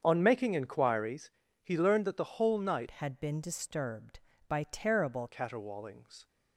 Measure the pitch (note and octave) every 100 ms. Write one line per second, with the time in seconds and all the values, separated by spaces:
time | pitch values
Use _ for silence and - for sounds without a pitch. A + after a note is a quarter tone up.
0 | E3 E3+ G3 B3+ B3 E3+ B2+ - B2+ A2+
1 | A2 C#3 - _ _ _ - E3 F3+ G#3+
2 | G3 F#3 D#3+ - A3+ G#3+ F#3+ C#3+ A#2+ -
3 | C#3+ C3 D3+ D3+ D#3+ - - D#3+ C3 A2
4 | A2+ - _ _ _ D3+ D3+ - G#3+ A3
5 | D3 B2 A#2+ - A#2+ A#2+ G#2 G2+ G#2+ A2+
6 | A#2+ - - _ _